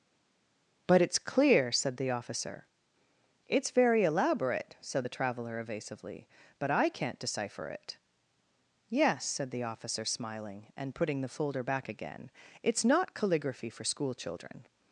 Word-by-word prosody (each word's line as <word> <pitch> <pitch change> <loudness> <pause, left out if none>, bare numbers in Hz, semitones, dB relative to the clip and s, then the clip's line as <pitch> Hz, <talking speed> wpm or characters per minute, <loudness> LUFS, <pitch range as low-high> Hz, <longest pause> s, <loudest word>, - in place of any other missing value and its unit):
"But 180 0 +8
it's 175 - +4
clear," 255 - +5
said 130 +1 +2
the 130 -2 -1
Officer." 120 -1 -5 0.8
"It's 260 +1 +1
very 235 -4 +6
elaborate," 270 - +1
said 135 -4 -3
the 125 - -5
Traveler 120 -3 -4
evasively, 110 -2 -10 0.3
"but 140 0 -1
I 320 - +4
can't 335 - -6
decipher - - -5
it." - - -10 0.9
"Yes," 280 +4 +3
said 140 -3 -2
the 125 0 -4
Officer, 115 -1 -5
smiling 110 -2 -5
and 135 -2 -7
putting 150 -2 -1
the 130 - -4
folder 140 -1 -3
back 135 -1 -3
again, 110 - -10 0.3
"it's 230 0 +2
not 320 +10 +4
calligraphy 145 - -1
for 110 0 -13
school 135 +3 -1
children. - - -11
135 Hz, 140 wpm, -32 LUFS, -, 0.9 s, But